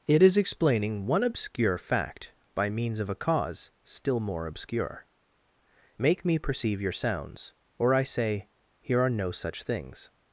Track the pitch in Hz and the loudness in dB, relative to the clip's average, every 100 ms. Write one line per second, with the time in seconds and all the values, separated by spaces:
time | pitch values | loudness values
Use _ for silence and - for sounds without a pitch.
0 | - 156 185 190 190 - 160 113 104 107 | 4 8 8 6 0 2 2 4 0 -2
1 | 98 170 240 233 - - 110 90 - 117 | 0 0 0 -4 -8 0 2 2 -2 -2
2 | 76 - - _ _ - 104 107 117 107 | -2 -10 -20 _ _ -2 -2 0 -2 -2
3 | 101 95 - 160 80 82 - _ - - | -4 -2 0 0 0 -6 -12 _ -12 -6
4 | 139 120 104 85 82 78 - 117 92 - | -2 0 0 -4 -6 -8 -6 -4 -4 -8
5 | - _ _ _ _ _ _ _ _ - | -18 _ _ _ _ _ _ _ _ -2
6 | 131 180 175 160 - 131 110 101 98 - | 0 2 0 0 0 -2 -2 0 -2 -2
7 | 120 85 73 - - _ _ _ 120 131 | -2 -4 -6 -14 -18 _ _ _ 2 2
8 | 131 - 113 104 - _ _ _ - 123 | 0 -2 -2 -2 -6 _ _ _ 0 2
9 | 127 113 92 - 85 - - 110 65 - | 2 0 -2 -4 -8 -6 -6 -6 -6 -16
10 | - _ _ | -18 _ _